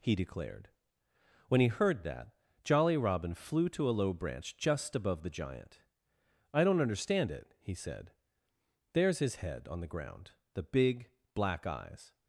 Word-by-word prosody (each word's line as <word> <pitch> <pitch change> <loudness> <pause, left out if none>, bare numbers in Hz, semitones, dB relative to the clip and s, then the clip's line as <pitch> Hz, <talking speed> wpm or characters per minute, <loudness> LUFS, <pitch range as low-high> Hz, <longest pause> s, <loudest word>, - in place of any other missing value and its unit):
he 115 - +3
declared. 95 -4 -7 0.8
When 130 0 +6
he 125 - +8
heard 145 - +2
that, - - -9 0.3
Jolly 155 +2 +5
Robin 90 - 0
flew 160 - 0
to 150 -6 0
a - - +4
low 100 -4 +1
branch 65 -7 -7
just 150 -1 0
above 95 -6 -1
the 90 - -5
giant. 70 -5 -11 0.7
"I 155 +3 +6
don't 190 -4 +5
understand 145 - +1
it," - - -12
he 95 - -8
said. 90 - -10 0.8
"There's 175 -1 +4
his 135 -6 0
head - - -8
on 85 +3 -7
the 85 - -7
ground, - - -10 0.2
the - - -5
big, 125 -2 +2 0.2
black 95 -5 -1
eyes. - - -9
120 Hz, 160 wpm, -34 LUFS, 90-150 Hz, 0.8 s, he